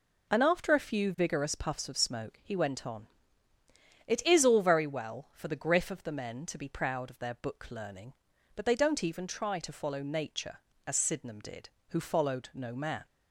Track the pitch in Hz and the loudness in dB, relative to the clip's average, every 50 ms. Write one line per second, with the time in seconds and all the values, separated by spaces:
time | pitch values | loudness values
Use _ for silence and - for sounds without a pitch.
0 | _ _ _ _ _ _ 202 226 269 311 349 349 - - 311 269 - - 233 208 | _ _ _ _ _ _ 2 4 4 4 4 2 4 4 4 4 4 0 0 0
1 | 202 196 175 - 175 165 - 147 143 156 - - - 160 143 - - - 135 - | 0 0 2 2 2 2 2 0 0 -2 -4 -4 -4 -4 -4 -4 -8 -6 0 0
2 | - - 127 113 110 - _ _ _ - 202 180 160 143 135 - - 123 113 107 | 0 0 -2 -8 -8 -10 _ _ _ -6 0 0 2 0 0 -4 -8 -8 -8 -8
3 | 107 _ _ _ _ _ _ _ _ _ _ _ _ _ _ _ _ _ _ _ | -14 _ _ _ _ _ _ _ _ _ _ _ _ _ _ _ _ _ _ _
4 | _ - 226 226 - 330 359 330 262 254 233 214 180 185 165 160 156 147 139 127 | _ -2 -2 0 6 6 8 8 10 8 8 8 8 6 6 6 4 0 -4 -6
5 | 113 113 110 123 - _ _ - - 156 156 135 - 156 170 180 170 - 196 175 | -6 -6 -8 -12 -14 _ _ -10 -6 -6 -6 -4 2 4 4 4 4 0 -10 -8
6 | _ 160 151 139 123 117 117 123 160 - - 151 143 139 - - 160 135 131 127 | _ -6 -6 -4 -6 -6 -8 -8 -10 -10 -8 -10 -10 -10 -6 -4 -2 -2 -2 -4
7 | 127 127 127 _ 123 120 120 _ - 143 - _ - - 123 113 107 101 98 92 | -6 -10 -10 _ -8 -8 -8 _ -6 -8 -6 _ -14 -12 -10 -10 -10 -10 -12 -14
8 | 104 131 - _ _ _ _ _ _ _ _ - 208 240 240 - 285 302 302 - | -16 -16 -18 _ _ _ _ _ _ _ _ -4 0 0 2 4 4 2 2 0
9 | - 165 160 - 185 180 - - 220 208 196 170 - - 147 - - 147 139 139 | -2 -2 -2 -4 -8 -8 -6 -6 -4 -4 -4 -4 -6 -10 -10 -6 -6 -4 -4 -4
10 | 139 143 151 160 151 - _ - - - - - _ _ _ _ _ - 135 - | -4 -4 -4 -4 -4 -4 _ -8 -8 -8 -14 -16 _ _ _ _ _ -4 -2 0
11 | - - 165 139 - 120 107 104 - - - - - - _ _ _ _ - 170 | 0 0 -2 -4 -6 -12 -12 -12 -14 -14 -14 -14 -16 -20 _ _ _ _ -4 -4
12 | - - - 170 151 139 131 127 - - - 135 127 117 120 127 147 156 139 113 | -2 2 2 2 2 2 0 -4 -8 -10 -10 -10 -8 -6 -6 -6 -4 -4 -6 -6
13 | 123 _ _ _ _ _ | -10 _ _ _ _ _